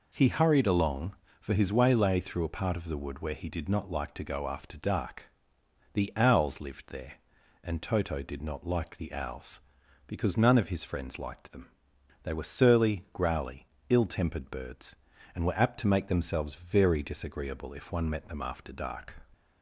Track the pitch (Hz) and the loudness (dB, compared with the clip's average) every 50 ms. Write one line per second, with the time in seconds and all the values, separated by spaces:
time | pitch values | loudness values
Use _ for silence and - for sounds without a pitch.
0 | _ _ _ - 139 120 - - 160 165 151 143 110 104 90 87 82 76 69 69 | _ _ _ 4 4 4 6 4 4 6 6 6 6 4 4 4 4 2 0 -2
1 | 80 98 - _ _ _ _ _ - - 98 98 101 90 101 120 123 131 127 113 | -6 -8 -8 _ _ _ _ _ -4 -2 2 2 2 2 4 4 4 4 4 4
2 | 104 95 95 92 90 - - 87 82 78 - - 98 92 87 85 82 85 80 71 | 4 4 2 0 0 -2 -4 -2 -2 -2 -2 -4 -2 -2 -2 -4 -4 -6 -6 -6
3 | 71 71 69 - 82 78 76 - - 80 - - - - 101 104 - - 85 73 | -6 -8 -8 -6 -6 -6 -6 -6 -8 -6 -6 -6 -2 0 -2 -2 -2 -2 -4 -4
4 | 73 - _ - 80 76 71 71 71 67 69 - - _ - 76 - 98 98 82 | -4 -6 _ -10 -8 -6 -4 -4 -4 -4 -6 -8 -10 _ -16 -4 -2 0 0 0
5 | 64 - - - - - _ _ _ _ _ _ _ _ _ _ _ _ _ 107 | -2 -6 -12 -16 -20 -20 _ _ _ _ _ _ _ _ _ _ _ _ _ -2
6 | 101 95 - 110 117 127 120 87 76 73 - - 73 71 67 - - - - 67 | -2 -2 0 2 4 6 6 6 4 2 -2 -6 -6 -10 -12 -14 -16 -12 -12 -12
7 | 64 73 - _ _ _ _ _ _ _ _ _ _ 90 85 80 - - 117 107 | -12 -12 -18 _ _ _ _ _ _ _ _ _ _ -4 -4 -4 -2 0 0 0
8 | 98 - 76 69 69 - - 69 76 78 73 67 - 82 87 85 - - - - | 0 0 -4 -6 -4 -6 -8 -6 -6 -6 -6 -6 -4 -2 -2 -2 -2 -6 -10 -12
9 | 82 73 73 71 67 62 58 - - - - - _ _ _ _ _ _ _ _ | -12 -8 -6 -6 -6 -8 -8 -12 -14 -16 -18 -18 _ _ _ _ _ _ _ _
10 | _ - 110 - - 101 82 104 110 120 127 123 95 - 92 80 - - - 69 | _ -12 -6 -2 -2 0 2 4 6 6 6 6 4 2 -4 -6 -4 -6 -6 -8
11 | 67 64 - - 69 62 62 _ _ - - 67 - - _ _ _ _ _ _ | -6 -8 -10 -10 -10 -10 -10 _ _ -16 -16 -16 -18 -18 _ _ _ _ _ _
12 | _ _ _ _ - 85 80 78 78 - - - 127 123 120 117 113 110 104 90 | _ _ _ _ -8 -6 -6 -4 -2 -2 4 6 8 8 8 8 6 2 0 -2
13 | 87 _ _ - 90 85 82 78 69 64 71 69 - _ _ _ _ _ 123 123 | -8 _ _ 0 0 2 2 0 -2 -6 -10 -14 -20 _ _ _ _ _ 4 4
14 | 113 87 - - 87 80 - 76 65 - - 65 65 62 64 _ - - - _ | 4 2 0 -2 -2 0 -2 -4 -8 -6 -8 -8 -8 -10 -12 _ -16 -16 -16 _
15 | _ _ _ _ - - - 87 85 87 85 92 117 123 - - - 104 98 98 | _ _ _ _ -20 -12 -6 -2 -2 0 2 2 2 2 0 -2 2 2 2 2
16 | 95 - 95 87 82 - - 80 76 76 - - - - - 101 98 90 82 76 | 2 0 0 0 0 0 -2 -2 -2 -4 -8 -14 -12 2 4 4 6 6 4 0
17 | 71 - - - - 73 - - 69 67 65 64 - 65 71 73 - - 92 85 | -2 -4 -6 -6 -6 -6 -6 -6 -6 -6 -8 -8 -10 -12 -12 -12 -10 -6 -4 -2
18 | 82 78 78 78 - - 78 73 65 64 64 - - - 67 69 71 62 62 - | -2 -2 -4 -4 -8 -10 -8 -6 -6 -8 -8 -10 -14 -16 -10 -8 -8 -8 -8 -10
19 | - - - - - _ - _ _ _ _ _ | -12 -16 -18 -18 -20 _ -20 _ _ _ _ _